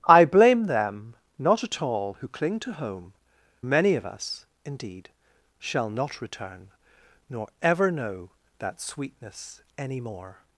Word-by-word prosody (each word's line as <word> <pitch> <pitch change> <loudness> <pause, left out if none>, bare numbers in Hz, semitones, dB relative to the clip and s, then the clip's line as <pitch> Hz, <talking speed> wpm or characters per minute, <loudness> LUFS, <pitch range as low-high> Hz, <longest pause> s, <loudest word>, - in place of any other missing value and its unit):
I 170 0 +12
blame 225 +6 +7
them 105 - -3 0.2
not 210 - +3
at 245 - -5
all 100 -4 -4
who - - -10
cling 165 +9 -4
to 245 - -8
home, 95 - -10 0.5
Many 155 +9 +4
of - - -4
us, - - -8 0.2
indeed, 110 -11 -12 0.5
shall 110 - -3
not 135 +6 -5
return, 95 -2 -13 0.6
Nor 110 -3 -9
ever 180 +3 +4
know 100 - -7 0.3
that - - -8
sweetness 135 -7 -11 0.2
any 135 -2 -7
more." 95 -5 -14
125 Hz, 135 wpm, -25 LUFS, 100-170 Hz, 0.6 s, I